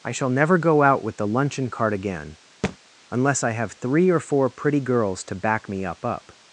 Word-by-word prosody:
I - - -5
shall 130 +2 -2
never 155 +8 +4
go 160 -3 +4
out 135 -4 +5
with 110 0 -7
the 105 - -2
luncheon 130 +3 -1
cart 110 -1 -1
again, 90 -7 -7 0.7
unless 130 +4 +1
I 120 - 0
have 115 -3 -4
three 155 - +2
or 165 -3 +4
four 140 -3 +1
pretty 145 +3 -1
girls 115 -7 -1
to 105 - -9
back 110 +2 -2
me 95 -1 -5
up 80 - -8
up. - - -6
125 Hz, 210 wpm, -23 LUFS, 105-140 Hz, 0.7 s, out